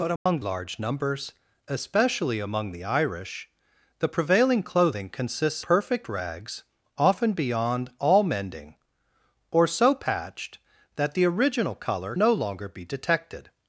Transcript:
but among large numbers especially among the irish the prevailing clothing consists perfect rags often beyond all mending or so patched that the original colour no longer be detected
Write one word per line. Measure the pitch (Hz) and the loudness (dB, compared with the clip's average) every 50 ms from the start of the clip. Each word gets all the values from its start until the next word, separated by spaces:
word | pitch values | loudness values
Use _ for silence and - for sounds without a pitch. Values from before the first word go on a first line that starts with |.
but | - 165 | 0 -2
among | 175 - _ 185 175 147 | -2 -2 _ -2 -2 -2
large | 113 101 92 92 90 85 - - | -2 -4 -4 -4 -6 -8 -8 -6
numbers | 107 113 139 139 143 139 139 139 - - _ _ _ _ _ _ _ | -4 -4 -4 -2 -2 -4 -4 -6 -8 -14 _ _ _ _ _ _ _
especially | - 143 139 - - - 202 240 254 - - 180 135 117 107 | -8 -8 -8 -8 -2 0 2 2 2 0 -2 -2 -2 -2 -2
among | 101 101 104 107 107 101 | -2 -2 -2 -2 -4 -4
the | 87 85 90 | -6 -8 -4
irish | 98 120 143 160 127 90 85 - - - - - _ _ _ _ _ _ _ _ _ _ _ | -2 0 0 0 0 -2 -6 -10 -10 -12 -14 -16 _ _ _ _ _ _ _ _ _ _ _
the | - 156 | -4 -2
prevailing | - - 156 147 180 214 247 262 254 220 | -2 -2 2 2 4 4 4 4 2 0
clothing | 180 - - 180 175 165 113 104 98 92 | 0 0 2 4 4 4 2 -2 -8 -8
consists | - - 127 117 - - 156 156 - - | -6 -6 -4 -4 -2 0 0 0 0 -2
perfect | - - 170 196 208 - 254 233 - - | 2 2 2 2 4 0 -4 -4 -2 -6
rags | 104 92 90 87 80 85 107 - - - _ _ _ _ _ _ _ | -6 -4 -4 -6 -8 -10 -10 -12 -14 -14 _ _ _ _ _ _ _
often | - 143 180 196 - 233 226 | 4 4 4 4 4 0 -2
beyond | 196 170 143 120 117 113 117 117 123 123 127 123 _ _ | 0 0 -2 0 0 0 0 0 0 -2 -4 -6 _ _
all | - 147 180 208 | 2 4 6 6
mending | 208 180 117 101 101 95 82 78 73 73 - _ _ _ _ _ _ _ _ _ _ _ _ _ _ _ | 4 4 0 -2 -2 -6 -8 -10 -14 -16 -20 _ _ _ _ _ _ _ _ _ _ _ _ _ _ _
or | - 165 170 | 4 4 4
so | 165 - - - 254 285 | 4 4 4 4 4 4
patched | - - - 107 87 82 95 - - - - - - _ _ _ _ _ _ _ | 2 -2 -2 -2 -2 -4 -8 -10 -12 -14 -14 -14 -20 _ _ _ _ _ _ _
that | - 143 147 - | -2 -2 0 2
the | 185 180 | 2 2
original | 175 175 190 254 285 - 254 202 127 98 | 2 4 2 0 2 2 0 -2 -2 -4
colour | _ - - 107 90 90 101 123 170 | _ -2 -2 -2 -2 -2 -4 0 2
no | 208 233 | 4 4
longer | 233 170 117 101 98 90 101 | 4 2 0 -2 -2 -6 -8
be | 95 _ 98 87 | -10 _ -12 -10
detected | - - - - - 170 160 - _ - 65 62 - _ _ _ | -8 -8 -6 0 0 0 0 0 _ -14 -14 -14 -18 _ _ _